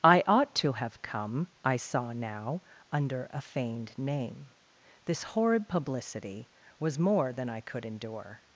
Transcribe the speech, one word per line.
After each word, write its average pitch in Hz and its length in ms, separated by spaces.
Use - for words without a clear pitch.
I 175 220
ought 247 300
to 143 180
have - 300
come, 113 440
I 131 140
saw 123 340
now, 117 500
under 135 400
a 139 80
feigned 117 580
name. 135 500
This - 180
horrid 226 440
publicity 117 840
was 151 180
more 170 340
than 123 180
I 113 120
could 117 240
endure. 110 560